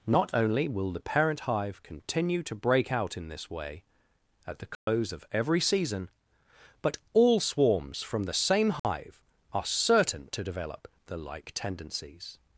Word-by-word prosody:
Not - - +3
only 115 +7 +2
will 95 -8 -3
the 85 - -6
parent 155 - +1
hive 100 -5 -3
continue 165 - -2
to 115 - -7
break 125 +4 +2
out 105 -8 -2
in 85 -2 -9
this 80 -1 -10
way 75 0 -9 0.6
at - - -9
the - - -11
close 110 0 -2
of - - -12
every 155 +11 +2
season, 155 - +1 0.7
but - - 0 0.2
all 230 -1 +7
swarms 90 - +2
from 110 -3 -3
the 90 -3 -5
same 210 - +4
hive - - -5 0.3
are - - -2
certain 185 - +3
to 100 - -4
develop 90 -5 -8 0.2
the 85 - -8
like 80 -2 -11
tendencies. 85 -6 -7
110 Hz, 155 wpm, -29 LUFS, -, 0.7 s, all